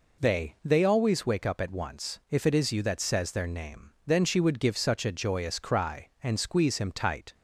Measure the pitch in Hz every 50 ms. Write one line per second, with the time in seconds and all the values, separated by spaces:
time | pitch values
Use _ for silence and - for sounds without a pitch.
0 | _ _ _ _ 135 120 98 85 80 78 - _ - 147 151 160 185 190 208 226
1 | 226 220 190 - - 123 107 95 - 101 90 - 95 90 92 92 82 69 - -
2 | - - - - _ _ 147 143 - 156 147 151 143 - 113 104 101 107 92 -
3 | - - - 95 87 - - 101 87 87 85 85 80 76 76 - - - _ _
4 | _ 147 156 180 185 - - 185 165 165 147 117 - 120 104 - - - 113 -
5 | - 110 90 - - 104 95 92 87 82 - - - - 127 101 87 80 76 -
6 | - _ _ _ - 127 113 104 - - - 180 165 139 - - 107 92 - -
7 | - 95 78 - - - _ _